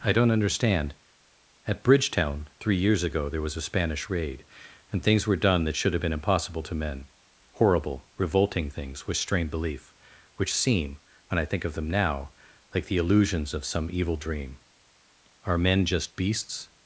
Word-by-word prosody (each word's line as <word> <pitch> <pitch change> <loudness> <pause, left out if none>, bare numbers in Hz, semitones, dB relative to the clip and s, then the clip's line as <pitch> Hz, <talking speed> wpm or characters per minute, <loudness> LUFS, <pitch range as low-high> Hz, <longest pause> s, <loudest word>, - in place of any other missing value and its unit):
"I 100 - +4
don't 120 +2 +5
understand. 100 - +2 0.7
At - - -3
Bridgetown 100 - +4
three 105 -2 +1
years 95 0 +3
ago 80 -4 -2
there 80 +2 -4
was 75 0 -4
a 80 - -5
Spanish 80 -1 -2
raid, 80 -8 -4 0.5
and - - -3
things 110 -1 +4
were 100 - +4
done 90 -1 +4
that 80 -1 -2
should 95 +4 +1
have 85 - 0
been 85 -3 -1
impossible 85 +1 0
to 80 - -8
men, 75 -3 -5 0.5
horrible, - - +2
revolting 95 -6 +1
things 70 -1 -10
with - - -1
strained 85 -5 0
belief, 80 -2 -6 0.4
which - - 0
seem, 80 - +1 0.3
when - - +1
I - - -1
think - - -3
of - - -3
them 80 -1 -5
now, 80 -8 0 0.4
like - - -1
the 90 - 0
illusions 85 -4 +3
of - - -5
some 80 -1 -2
evil 90 -2 -1
dream. 75 -4 -7 0.9
Are 85 - +1
men 95 +1 +4
just - - -1
beasts?" 105 +4 -3
85 Hz, 175 wpm, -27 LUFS, 75-100 Hz, 0.9 s, don't